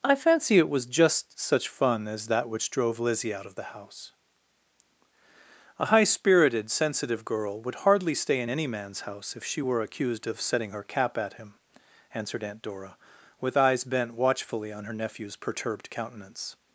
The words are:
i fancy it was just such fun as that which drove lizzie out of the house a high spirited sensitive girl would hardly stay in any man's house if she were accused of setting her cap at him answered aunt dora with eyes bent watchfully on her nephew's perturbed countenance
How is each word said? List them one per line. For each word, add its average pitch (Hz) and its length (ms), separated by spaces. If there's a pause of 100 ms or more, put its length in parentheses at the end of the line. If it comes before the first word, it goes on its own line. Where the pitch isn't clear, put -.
i 277 120
fancy 294 420
it 156 120
was 131 180
just 147 520
such - 300
fun 113 380
as 107 180
that 113 240
which 110 220
drove 117 280
lizzie 117 360
out 98 100
of 98 80
the - 160
house - 440 (1600)
a - 80
high 220 200
spirited 139 680
sensitive 123 520
girl 107 380
would 123 140
hardly 185 400
stay 135 240
in 120 100
any 147 180
man's 101 360
house 101 340
if 117 100
she - 200
were 123 200
accused 117 460
of 107 140
setting 113 300
her 104 120
cap 127 340
at 101 160
him 107 200 (600)
answered 107 300
aunt 104 180
dora 95 360 (420)
with 127 160
eyes 131 300
bent 123 300
watchfully 117 540
on 104 140
her 110 100
nephew's 107 440
perturbed - 520
countenance 110 680 (180)